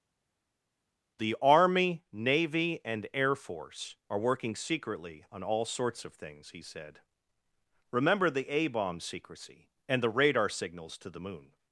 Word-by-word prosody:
"The 110 Hz, +1 st, -2 dB
Army, 180 Hz, +4 st, +6 dB
Navy, 160 Hz, +8 st, +1 dB
and 115 Hz, -2 st, -5 dB
Air 135 Hz, 0 st, +2 dB
Force -, -, -12 dB, 0.2 s
are 100 Hz, -, -2 dB
working 120 Hz, -1 st, -2 dB
secretly 105 Hz, -, -6 dB
on -, -, -12 dB
all 110 Hz, +2 st, -1 dB
sorts 120 Hz, +1 st, -4 dB
of -, -, -14 dB
things," 75 Hz, 0 st, -16 dB
he -, -, -16 dB
said. 75 Hz, -2 st, -15 dB, 0.9 s
"Remember 170 Hz, +9 st, +3 dB
the 135 Hz, -4 st, -4 dB
A 150 Hz, +2 st, +1 dB
bomb 100 Hz, -, -4 dB
secrecy, -, -, -13 dB, 0.2 s
and 130 Hz, -2 st, 0 dB
the 120 Hz, -, +3 dB
radar 140 Hz, +6 st, +3 dB
signals 85 Hz, -2 st, -8 dB
to -, -, -14 dB
the 85 Hz, -, -15 dB
moon." 85 Hz, -7 st, -13 dB
125 Hz, 145 wpm, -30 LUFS, 100-150 Hz, 0.9 s, Army